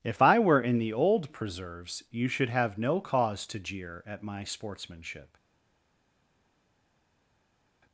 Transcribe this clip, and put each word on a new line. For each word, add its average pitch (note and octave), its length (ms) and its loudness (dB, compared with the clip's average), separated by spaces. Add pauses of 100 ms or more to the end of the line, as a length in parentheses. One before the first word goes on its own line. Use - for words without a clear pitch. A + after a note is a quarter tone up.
If A2+ 160 -4
I E3+ 200 8
were E3+ 200 6
in A#2+ 200 2
the A2 140 -2
old E3 380 2
preserves, F2 760 -10
you A#2+ 180 -2
should B2+ 220 0
have A#2 300 0
no C#3 200 0
cause A#2+ 500 0
to A2 120 -10
jeer F2+ 460 -10
at G2+ 180 -12
my G2+ 200 -8
sportsmanship. E2+ 880 -12 (2750)